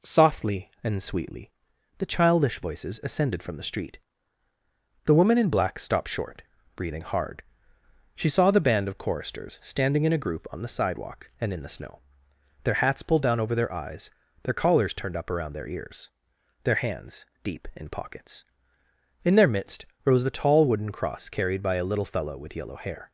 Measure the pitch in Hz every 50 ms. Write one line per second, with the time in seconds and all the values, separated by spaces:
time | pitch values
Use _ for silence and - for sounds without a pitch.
0 | _ - - 165 160 156 - - - 107 101 92 - _ _ _ - 113 107 95
1 | - - - 90 76 - - - - _ _ _ _ _ _ _ _ _ _ _
2 | 180 - - - 175 170 170 170 147 120 - - - 85 78 - - 87 104 -
3 | - - - - 151 131 104 - - - 82 73 - - - 113 82 - - -
4 | _ _ _ _ _ _ _ _ _ _ _ _ _ _ _ _ _ _ _ _
5 | _ - 151 156 185 214 233 240 226 175 117 98 92 92 - - - - 110 87
6 | - - - - 67 60 67 - - _ _ _ _ _ _ - 95 82 73 80
7 | 80 - - 90 82 - - - _ _ _ _ _ _ _ _ _ _ _ _
8 | _ _ _ - - 156 - - 180 190 196 208 151 131 113 104 98 98 95 _
9 | - 107 87 73 - - - - - - - - - - - - 135 135 143 151
10 | 151 160 165 147 - 90 82 82 _ - - 82 107 117 - - 110 92 87 -
11 | 52 50 - _ - - _ _ 117 104 95 82 71 71 - - - - - _
12 | _ _ _ _ _ _ _ _ _ _ _ _ - 120 107 - - 131 131 -
13 | - - 165 156 135 123 117 117 110 110 120 113 117 - 90 85 73 71 - -
14 | - - _ _ _ _ _ _ _ - 123 - - 170 175 139 104 90 - -
15 | - 98 85 85 - - 90 87 80 76 71 76 62 58 87 82 - - - -
16 | - - _ _ _ _ _ _ _ _ _ _ _ 127 113 - - 117 87 53
17 | 50 - - - - _ _ _ _ - 85 - - - - - 78 76 - -
18 | - - - - _ - - - _ _ _ _ _ _ _ _ _ _ _ _
19 | _ _ _ _ _ 175 190 214 208 143 107 98 - - - - - _ _ _
20 | _ 135 131 127 123 131 - - - 143 147 160 156 135 113 104 107 107 98 -
21 | - 82 - - - - - - 95 92 95 98 101 95 92 90 90 92 104 101
22 | 98 - - 92 78 76 71 67 73 78 - 85 67 57 67 - - 98 82 -
23 | - _